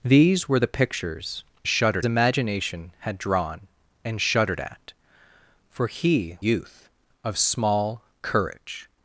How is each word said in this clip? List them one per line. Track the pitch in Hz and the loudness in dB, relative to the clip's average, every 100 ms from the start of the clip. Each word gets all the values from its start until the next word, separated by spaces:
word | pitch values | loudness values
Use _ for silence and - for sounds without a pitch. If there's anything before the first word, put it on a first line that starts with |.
These | 123 139 170 185 - | 6 6 8 4 0
were | 131 | 0
the | 113 | 0
pictures | - 131 - 87 80 - - - _ - | 0 -2 -2 -8 -8 -12 -14 -16 _ -4
shuddered | - 113 98 | 0 2 2
imagination | 120 117 120 127 117 101 - 85 85 _ | 0 2 2 2 -2 -4 -6 -10 -14 _
had | 113 95 | -8 -6
drawn | 98 95 80 78 98 _ _ _ | 0 0 0 -8 -16 _ _ _
and | 113 110 | -8 -4
shuddered | - 120 104 90 | 0 2 0 -2
at: | - - - _ _ _ _ _ _ _ _ | -8 -12 -20 _ _ _ _ _ _ _ _
for | - 120 | -4 -4
he | - 165 151 85 87 | 0 2 2 0 -4
youth | 104 110 - - _ _ _ _ | 0 0 -2 -20 _ _ _ _
of | 113 98 | -6 -2
small | - - 107 104 104 117 _ _ | -2 0 0 2 0 -6 _ _
courage. | - 110 87 50 - - - _ | -2 0 -2 -8 -16 -16 -16 _